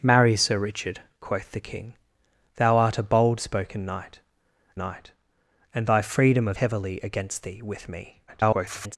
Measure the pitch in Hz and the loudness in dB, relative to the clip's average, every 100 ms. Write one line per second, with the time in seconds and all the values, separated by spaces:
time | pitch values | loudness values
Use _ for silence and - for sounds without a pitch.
0 | 127 123 120 107 - 104 104 104 92 - | 8 6 6 4 0 -2 -4 -6 -10 -10
1 | - _ - 98 - 110 - - 110 - | -18 _ -6 -6 -6 -12 -12 -14 -14 -20
2 | _ _ _ _ _ - 117 117 113 110 | _ _ _ _ _ 0 4 4 4 0
3 | 104 113 117 113 - 104 95 107 95 92 | 2 4 4 0 -4 -6 -6 -8 -8 -8
4 | - - _ _ _ _ _ 95 92 92 | -12 -20 _ _ _ _ _ -10 -10 -10
5 | - _ _ _ _ _ _ 120 113 107 | -20 _ _ _ _ _ _ -4 2 2
6 | 101 - 131 127 110 95 120 110 95 92 | 2 2 4 4 0 -2 -2 -2 -4 -8
7 | 104 101 98 - - 95 107 98 - 87 | -6 -6 -6 -10 -12 -12 -12 -12 -12 -14
8 | - _ _ - 110 107 90 - 104 | -16 _ _ 0 0 2 -2 -10 -12